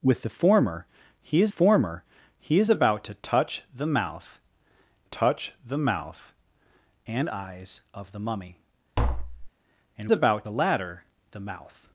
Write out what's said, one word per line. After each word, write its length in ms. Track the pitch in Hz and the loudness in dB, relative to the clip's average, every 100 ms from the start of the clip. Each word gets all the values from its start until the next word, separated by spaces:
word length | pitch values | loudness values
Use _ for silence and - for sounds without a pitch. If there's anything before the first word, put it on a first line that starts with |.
With 200 | 131 123 | 2 2
the 60 | 113 | -2
former 580 | - 175 214 110 82 - _ _ _ | 2 4 4 2 -2 -12 _ _ _
he 220 | - 156 | -2 2
is 100 | 208 | 2
former 580 | - 196 208 90 92 _ _ _ _ | 4 4 4 2 -6 _ _ _ _
he 220 | - 160 | 0 2
is 100 | 214 | 4
about 320 | 180 113 104 | 4 4 2
to 120 | - 101 | -6 -14
touch 460 | - 123 - - _ 123 | 0 0 0 -6 _ -6
the 100 | 156 | -2
mouth 540 | 135 87 80 - - _ _ _ _ _ _ | -2 -2 -8 -16 -20 _ _ _ _ _ _
touch 480 | _ - 117 151 - _ 120 | _ 0 0 0 -10 _ -8
the 100 | 143 | -4
mouth 560 | 139 90 76 - - _ _ _ _ _ _ _ - | -2 -2 -8 -16 -20 _ _ _ _ _ _ _ -8
and 240 | 117 160 | -4 -4
eyes 500 | 101 95 92 92 - _ | -6 -10 -12 -12 -12 _
of 160 | 98 98 | -16 -14
the 80 | 104 | -8
mummy, 400 | 110 107 90 87 _ _ _ - 53 - - - - _ _ _ _ - | -6 -6 -8 -20 _ _ _ 0 0 0 -6 -8 -14 _ _ _ _ -12
and 120 | 107 | 0
about 320 | 214 131 107 | 4 4 2
the 80 | 107 | -2
latter 520 | 110 180 131 90 90 _ _ _ | -2 0 -2 -4 -12 _ _ _
the 80 | 104 | -12
mouth. 420 | 98 90 - _ _ | -10 -12 -16 _ _